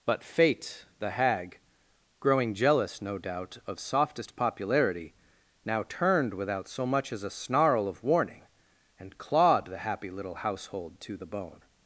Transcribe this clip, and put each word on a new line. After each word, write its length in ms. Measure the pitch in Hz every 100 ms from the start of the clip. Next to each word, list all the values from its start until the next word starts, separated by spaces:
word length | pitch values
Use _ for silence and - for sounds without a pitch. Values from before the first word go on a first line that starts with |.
But 180 | - 113
Fate, 640 | - - 165 117 - - - _
the 120 | 104
hag, 480 | 104 127 101 90 - _ _ _ _ _ _
growing 360 | 143 135 117
jealous, 460 | 101 131 147 98 -
no 160 | 98 98
doubt, 400 | 95 90 92 - -
of 120 | 95
Softest 560 | - 135 147 - 107
popularity, 800 | - 120 - 98 135 117 87 80 _ _ _ _ _
now 200 | 113 110 104
turned 460 | - 175 180 123
without 340 | 95 98 98 -
so 200 | - 127
much 260 | 139 -
as 80 | 110
a 60 | 98
snarl 580 | - - 131 160 120 98
of 160 | 85
warning 440 | 123 170 123 - - _ _ _ _ _
and 180 | 95 -
clawed 480 | - 151 170 123 90
the 120 | 92
happy 300 | 107 98 95
little 260 | 95 95
household 640 | 87 113 95 - 98 82 -
to 160 | - 95
the 100 | 87
bone. 340 | 101 87 - _ _